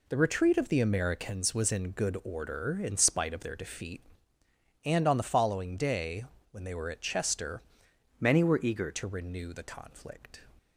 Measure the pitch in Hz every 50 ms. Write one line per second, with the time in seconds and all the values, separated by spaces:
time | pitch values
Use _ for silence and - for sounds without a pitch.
0 | _ _ - 131 156 160 - - 330 339 349 349 262 - 165 135 117 107 101 95
1 | 90 90 87 - - - 104 95 92 - - 113 110 104 110 98 92 90 95 -
2 | 107 98 92 95 - 95 87 80 78 76 76 73 85 127 175 196 202 113 101 -
3 | - - - 90 82 80 80 80 - 78 73 - - - - - - 82 85 -
4 | _ - - _ _ _ _ _ _ _ _ _ _ _ _ _ _ 143 160 170
5 | 160 156 139 120 113 - - 127 113 107 101 95 92 90 92 92 147 143 127 92
6 | 82 80 82 101 123 131 - - _ _ - 101 90 92 90 85 78 82 87 -
7 | - - - - - - - - 82 73 - - - _ _ _ _ _ _ _
8 | _ _ _ _ 117 117 135 165 170 165 160 135 - 120 110 104 92 76 - -
9 | - 98 95 92 87 90 90 90 87 85 85 85 80 - - - - - - -
10 | - - - - - - - - - - - - _ _ _